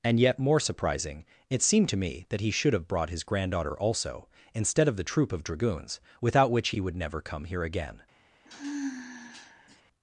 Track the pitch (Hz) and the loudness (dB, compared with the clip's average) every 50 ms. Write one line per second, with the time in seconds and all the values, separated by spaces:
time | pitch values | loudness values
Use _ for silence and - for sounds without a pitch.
0 | - 120 117 117 123 127 123 - 131 135 156 151 - - - - - 82 71 71 | 2 2 4 6 4 4 4 2 2 2 4 2 2 -2 -4 0 0 0 0 -2
1 | 82 76 71 78 - _ - _ _ _ 131 123 - - 208 220 196 - - 98 | -4 -8 -10 -12 -16 _ -20 _ _ _ 0 2 2 4 6 4 4 4 2 0
2 | 95 82 64 90 92 _ 117 98 104 107 101 - - 147 113 92 82 - 98 85 | 0 -2 -4 -6 -6 _ -4 -2 0 0 -2 2 2 2 2 2 0 0 0 0
3 | 80 80 87 80 - - 104 98 95 92 87 87 80 73 71 - 98 110 110 - | 0 0 -2 -6 -4 -2 0 0 0 0 0 0 -2 -2 -2 0 0 0 0 0
4 | - 71 62 - - _ _ - - _ _ 117 107 - - - 156 147 113 95 | -4 -6 -8 -10 -14 _ _ -20 -20 _ _ -2 -2 2 4 4 4 4 4 0
5 | 87 - - 156 143 107 95 82 73 - 82 76 117 117 87 71 60 - - - | -4 0 2 2 2 2 0 -6 -4 -6 -4 0 0 0 0 -2 -6 -10 -14 -14
6 | _ - - _ - 120 - 139 135 120 120 117 110 - - 107 95 92 82 90 | _ -20 -10 _ -2 4 6 6 4 6 4 0 0 0 -4 -2 -4 -4 -2 -4
7 | 85 76 82 78 - - - 76 76 82 92 87 85 82 82 92 78 64 52 - | -4 -4 -4 -8 -8 -8 -10 -10 -8 -6 -4 -4 -4 -4 -4 -6 -6 -6 -12 -16
8 | - _ _ _ _ _ _ _ _ - - - 285 285 294 285 277 269 262 254 | -20 _ _ _ _ _ _ _ _ -20 -18 -12 -10 -8 -6 -6 -6 -6 -8 -8
9 | 247 254 247 247 240 240 233 - - - - _ _ _ - _ _ _ _ _ | -14 -16 -16 -18 -18 -18 -20 -20 -20 -20 -20 _ _ _ -20 _ _ _ _ _